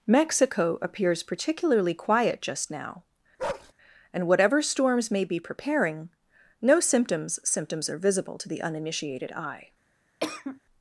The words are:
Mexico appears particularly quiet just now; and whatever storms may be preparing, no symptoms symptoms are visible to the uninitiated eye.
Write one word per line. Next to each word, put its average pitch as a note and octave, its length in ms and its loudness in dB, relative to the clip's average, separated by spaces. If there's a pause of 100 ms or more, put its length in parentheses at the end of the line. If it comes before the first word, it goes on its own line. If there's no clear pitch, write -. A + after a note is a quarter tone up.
Mexico B3 720 2
appears F3 420 0
particularly A3 680 0
quiet G#3+ 480 0
just - 300 -6
now; D3 320 -10 (1080)
and F3 160 -2
whatever G3+ 340 6
storms B3 480 2
may G3 140 0
be F3 160 -2
preparing, E3+ 680 -2 (520)
no C#4+ 200 6
symptoms E3+ 640 0
symptoms D#3+ 420 -4
are D3+ 100 -6
visible F#3+ 400 0
to - 140 -14
the - 140 -6
uninitiated D#3 680 -6
eye. C#3+ 360 -10 (1120)